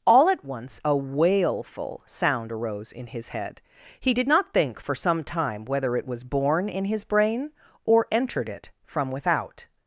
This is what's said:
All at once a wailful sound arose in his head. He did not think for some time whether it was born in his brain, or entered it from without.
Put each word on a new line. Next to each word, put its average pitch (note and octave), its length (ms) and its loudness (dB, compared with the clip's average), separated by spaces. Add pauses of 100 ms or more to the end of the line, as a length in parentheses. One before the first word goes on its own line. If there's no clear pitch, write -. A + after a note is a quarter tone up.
All C4 220 8
at F#4 140 -2
once C3 420 -6
a D3 100 4
wailful C#3 1080 0
sound A#2+ 460 -2
arose A2 400 -6
in A#2+ 160 -12
his A#2 220 -10
head. G#2 320 -8 (380)
He B3+ 140 2
did A#3 140 2
not D#4+ 260 2
think C#3 260 2
for - 180 -6
some E3 280 0
time A#2 420 -4
whether C3 300 -2
it A#2+ 100 -2
was B2 180 -8
born C#3+ 460 0
in G3 160 -4
his G#3 180 -2
brain, A3 480 0 (320)
or A3+ 280 4
entered D#3 380 -2
it - 220 -14 (120)
from C3+ 280 -4
without. C3+ 560 -2 (180)